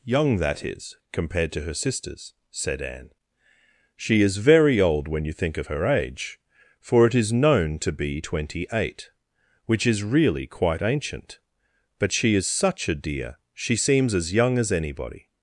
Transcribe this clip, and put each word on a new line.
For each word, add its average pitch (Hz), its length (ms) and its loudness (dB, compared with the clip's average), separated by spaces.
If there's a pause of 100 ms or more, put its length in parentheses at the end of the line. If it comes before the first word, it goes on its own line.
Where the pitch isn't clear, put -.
Young 127 340 2
that 78 280 -2
is, - 320 -10 (140)
compared 82 400 -2
to 80 100 -6
her 78 120 -8
sisters," - 600 -8 (160)
said 67 320 -6
Anne." 64 300 -12 (840)
She 110 260 2
is 98 160 2
very 139 440 6
old 76 260 2
when 78 180 -2
you 78 100 -4
think 82 240 -4
of 73 120 -6
her 76 200 -2
age, 76 520 -4 (420)
for 117 260 6
it 117 80 0
is 113 180 2
known 117 460 2
to - 140 -4
be 73 280 -4
twenty 78 540 -6
eight, 101 380 -6 (560)
which 113 200 0
is 110 160 2
really 104 440 2
quite 82 360 -2
ancient, - 560 -6 (600)
but 98 140 0
she 110 220 2
is 95 120 2
such - 420 -2
a 85 60 -2
dear 69 440 -6 (160)
she - 220 -2
seems 131 380 2
as 85 180 -2
young 123 260 2
as 107 140 0
anybody." 73 560 -4 (140)